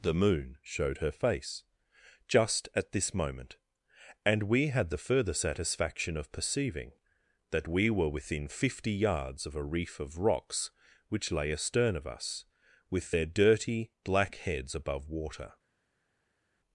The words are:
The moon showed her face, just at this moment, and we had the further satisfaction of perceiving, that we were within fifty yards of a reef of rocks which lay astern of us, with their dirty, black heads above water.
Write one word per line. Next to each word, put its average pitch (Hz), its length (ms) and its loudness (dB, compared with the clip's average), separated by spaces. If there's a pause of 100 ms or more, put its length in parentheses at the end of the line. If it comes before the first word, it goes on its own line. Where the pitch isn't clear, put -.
The 90 140 2
moon 80 480 2
showed 69 340 -2
her 76 140 0
face, - 520 -2 (640)
just - 460 4
at - 200 -2
this - 200 -2
moment, 67 440 -4 (680)
and 107 180 4
we 127 240 2
had 117 240 0
the 87 120 -4
further 117 300 2
satisfaction 82 840 -2
of 73 160 -6
perceiving, 85 640 -4 (560)
that 80 180 -2
we 92 240 4
were 90 200 2
within 73 380 -4
fifty - 440 -2
yards 85 520 0
of 76 120 -8
a 73 80 -2
reef 85 340 -4
of 73 220 -8
rocks - 500 0 (380)
which - 240 -4
lay 76 200 0
astern 110 440 0
of 71 100 -6
us, - 400 -10 (460)
with 92 200 -2
their 80 160 2
dirty, 110 680 4 (100)
black 95 320 2
heads 67 400 -6
above 71 320 -4
water. 78 460 -8 (1200)